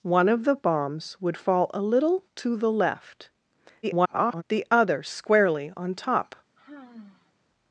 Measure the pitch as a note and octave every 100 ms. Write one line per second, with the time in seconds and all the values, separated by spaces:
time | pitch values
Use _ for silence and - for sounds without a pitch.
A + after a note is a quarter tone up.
0 | F#3 F3+ F#3 A#3 A#3 C#4 F3 D#3 C#3 D#3
1 | - - F3 E3+ - F3+ F3 G3+ G#3 A#3+
2 | D#4 F#4 _ - A#3+ A3+ A3+ A3 E3+ -
3 | - _ - _ _ _ _ _ G#3+ F3
4 | F3+ - A3+ E3+ - A3 - A#3 G3+ C#3+
5 | - - - G#3+ G3 D3+ C#3+ F3+ F3+ F#3
6 | - A3+ - - _ _ - C#4+ B3 A#3
7 | G3+ F#3 _ _ _ _ _